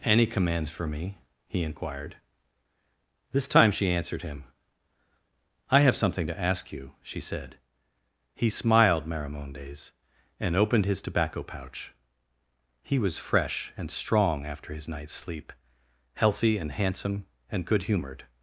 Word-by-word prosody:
"Any 115 +1 +6
commands 85 -8 -1
for 85 0 -5
me?" 85 +5 -6 0.3
he 90 - -2
inquired 80 -3 -6 1.2
This 140 0 +3
time 115 -6 +8
she 100 -1 0
answered 90 -1 -1
him. 70 -2 -9 1.2
"I 140 +2 +8
have 130 -5 +6
something 90 -6 +1
to 75 - -5
ask 90 0 -1
you," 70 -3 -11
she - - -7
said. - - -6 0.8
He 115 - +1
smiled 110 -7 +5
marimondes, 70 -2 -8 0.5
and 85 -2 -1
opened 105 +1 +4
his 100 -2 0
tobacco - - -1
pouch. - - -11 0.9
He 140 - -1
was 100 -9 +1
fresh - - 0
and - - -6
strong 90 -10 +1
after 75 0 -8
his 75 -1 -8
night's 75 -2 -8
sleep 80 -1 -5 0.6
healthy 110 +1 +3
and 80 -6 -5
handsome 100 +3 -2 0.2
and 90 - -3
good 105 0 +2
humored. 80 -10 -3
90 Hz, 135 wpm, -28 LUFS, 75-105 Hz, 1.2 s, time